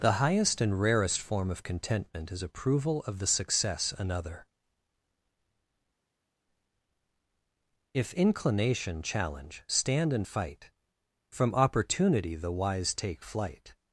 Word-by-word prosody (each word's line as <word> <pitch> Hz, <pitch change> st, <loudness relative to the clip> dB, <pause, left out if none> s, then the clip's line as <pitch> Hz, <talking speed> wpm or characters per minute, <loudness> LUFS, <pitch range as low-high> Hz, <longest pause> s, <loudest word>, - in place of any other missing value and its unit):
The 115 Hz, -1 st, +5 dB
highest 185 Hz, -, +3 dB
and 100 Hz, -4 st, +1 dB
rarest 105 Hz, -4 st, +3 dB
form 95 Hz, -3 st, -3 dB
of 90 Hz, -, -7 dB
contentment 90 Hz, -2 st, -5 dB
is 90 Hz, 0 st, -6 dB
approval 145 Hz, -, -1 dB
of 100 Hz, -2 st, -7 dB
the 100 Hz, -, -4 dB
success -, -, +3 dB
another. 90 Hz, -3 st, -6 dB, 3.5 s
If 130 Hz, -3 st, -2 dB
Inclination 115 Hz, -, +1 dB
challenge, 80 Hz, -4 st, -5 dB
stand 150 Hz, +4 st, +3 dB
and 110 Hz, -8 st, -1 dB
fight 90 Hz, -7 st, -7 dB, 0.6 s
From 125 Hz, -2 st, 0 dB
Opportunity 130 Hz, -, +3 dB
the 85 Hz, +2 st, -6 dB
wise 95 Hz, 0 st, -1 dB
take -, -, -6 dB
flight. -, -, -8 dB
100 Hz, 110 wpm, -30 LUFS, 90-130 Hz, 3.5 s, The